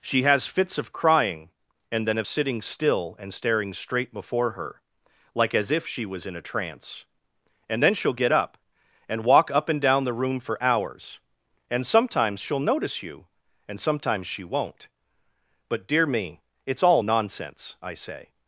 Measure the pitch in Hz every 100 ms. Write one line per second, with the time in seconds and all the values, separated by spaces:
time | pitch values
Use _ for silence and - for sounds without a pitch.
0 | - 131 135 139 - - 185 - 123 -
1 | 160 156 110 80 80 _ _ _ _ 113
2 | 110 110 104 - 139 117 - - 151 107
3 | 85 - 98 - 120 113 101 92 - 123
4 | 127 107 - 120 120 92 78 - _ _
5 | _ _ _ 117 117 113 104 160 - -
6 | 104 92 95 87 - 117 87 71 - -
7 | - _ _ _ _ _ - 113 147 208
8 | 143 123 123 147 85 _ _ _ _ _
9 | - 113 113 139 - 143 156 151 135 139
10 | 131 120 131 131 - 107 127 117 87 -
11 | - - _ _ _ _ _ 123 123 226
12 | 247 139 110 101 - 143 156 302 160 -
13 | 87 73 80 _ _ _ - 101 - 147
14 | 135 104 92 - 90 139 101 - - _
15 | _ _ _ _ _ _ _ 113 95 151
16 | 160 120 90 85 _ _ - 131 180 147
17 | 104 113 107 - 76 - - - 92 82
18 | - 73 - _